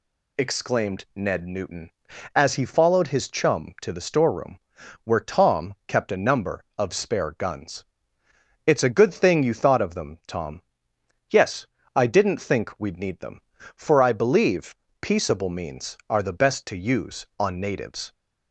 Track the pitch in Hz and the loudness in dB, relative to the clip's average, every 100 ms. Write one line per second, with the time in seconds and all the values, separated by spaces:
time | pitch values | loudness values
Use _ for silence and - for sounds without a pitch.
0 | _ _ _ - 131 - - 123 104 95 | _ _ _ -4 -4 -4 -2 -2 -2 -6
1 | - - 101 90 87 92 92 87 82 _ | -10 -4 -2 -2 -4 -8 -8 -12 -14 _
2 | _ - - 143 139 139 123 - 165 185 | _ -20 -2 2 2 2 0 4 4 4
3 | 160 135 - - 165 95 78 - - 87 | 0 -2 -4 -2 0 -2 -6 -12 -10 -8
4 | - 151 160 90 - - _ _ - - | -4 2 2 0 -10 -16 _ _ -20 -16
5 | - 113 - - 190 90 85 - - 123 | 0 0 2 4 4 4 -4 -14 -2 -2
6 | - 92 104 139 82 78 _ - 98 - | -2 -2 0 0 -2 -8 _ -6 -6 -6
7 | - 107 78 - 95 71 73 - _ _ | -4 -2 -2 -4 -6 -6 -14 -18 _ _
8 | _ _ _ _ _ _ - 147 131 117 | _ _ _ _ _ _ 0 2 2 6
9 | 208 - 185 165 127 110 143 127 95 87 | 4 6 4 4 2 2 2 4 0 -4
10 | 73 71 - 90 78 78 _ _ _ _ | -12 -14 -10 -8 -8 -12 _ _ _ _
11 | _ _ _ 214 - - - _ _ - | _ _ _ 2 2 -2 -16 _ _ 0
12 | 127 180 208 165 - 131 101 - 101 85 | 4 4 2 -2 -2 -2 -2 -6 -8 -6
13 | 98 87 57 - _ _ - _ - 143 | -8 -8 -14 -14 _ _ -20 _ 2 4
14 | 127 107 117 175 190 87 - - _ _ | 4 2 2 2 2 0 -6 -20 _ _
15 | - 110 - 101 95 87 82 67 - - | -2 -2 0 -2 -2 -4 -8 -10 -14 -16
16 | _ 107 98 87 135 135 - 98 101 127 | _ -2 -2 0 0 0 -10 -6 -2 -2
17 | 69 - - _ 98 90 101 92 55 - | -4 -14 -18 _ -4 -2 -6 -6 -10 -12
18 | - _ _ _ _ | -14 _ _ _ _